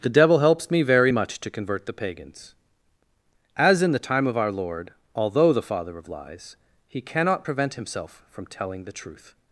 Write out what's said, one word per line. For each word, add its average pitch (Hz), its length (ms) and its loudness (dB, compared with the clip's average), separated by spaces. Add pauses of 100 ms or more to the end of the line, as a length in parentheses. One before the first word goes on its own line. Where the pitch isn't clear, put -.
The 127 80 -2
devil 151 300 6
helps 160 320 2
me 190 100 2
very 127 300 4
much 113 320 -2
to 104 80 -8
convert 101 360 -6
the 113 60 -6
pagans. 76 640 -12 (1000)
As 175 240 4
in 180 100 2
the 127 80 0
time 131 280 0
of 117 100 -2
our 107 140 0
Lord, 90 400 -8 (220)
although 113 380 4
the 113 100 2
father 87 360 -6
of 82 100 -16
lies, 73 480 -16 (320)
he 131 140 -10
cannot 170 420 -2
prevent 139 320 -4
himself - 560 -10
from 92 160 -14
telling 95 380 -8
the 95 80 -14
truth. - 420 -18 (180)